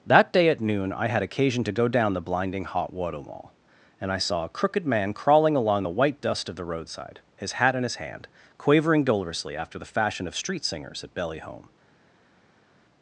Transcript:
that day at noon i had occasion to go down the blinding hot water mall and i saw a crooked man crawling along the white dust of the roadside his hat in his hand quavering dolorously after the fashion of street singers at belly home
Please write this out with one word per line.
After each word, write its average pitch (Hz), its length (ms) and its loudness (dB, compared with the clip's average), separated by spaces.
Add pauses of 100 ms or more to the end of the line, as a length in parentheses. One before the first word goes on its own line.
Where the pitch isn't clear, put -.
that 175 280 6
day 170 160 6
at 131 100 2
noon 101 320 0
i 110 160 -2
had 113 140 2
occasion 123 440 0
to 107 60 -2
go 117 160 2
down 113 260 2
the 92 80 -2
blinding 90 440 -4
hot 85 260 -4
water 85 280 -6
mall 50 340 -16 (460)
and 95 120 -4
i 95 60 0
saw 85 280 -2
a 80 40 -10
crooked 190 360 -2
man 107 280 0
crawling 156 420 4
along 104 300 2
the 95 60 -2
white 127 320 0
dust 110 280 -2
of 92 60 -8
the 90 100 -8
roadside 82 560 -10 (140)
his 98 180 -8
hat 127 220 2
in 127 80 -2
his 120 140 -4
hand - 320 -12 (280)
quavering 151 460 4
dolorously 85 540 -2
after 80 200 -8
the 87 80 -10
fashion - 420 -2
of 98 100 -8
street - 260 -6
singers - 400 -8
at - 120 -18
belly 82 240 -6
home - 320 -16 (1300)